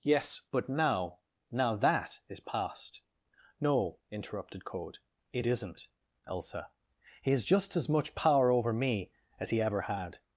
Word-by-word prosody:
"Yes, 145 -1 +4
but 125 -2 -1
now 130 - +1 0.3
now 120 -2 +2
that 105 - +2
is - - -9
past" - - -5 0.6
"No," 145 -3 +2
interrupted 105 -1 -8
Code, - - -7 0.4
"it 120 -1 -1
isn't, 120 -2 -1 0.4
Elsa. - - -4 0.5
He 135 - +1
has 135 -4 +4
just 195 - +4
as 170 - +2
much 150 -1 +1
power 135 -5 +6
over 120 -1 +3
me 115 -5 0 0.3
as - - -1
he 115 - +2
ever 105 -4 0
had. 95 -4 -5
125 Hz, 145 wpm, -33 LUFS, 110-145 Hz, 0.6 s, power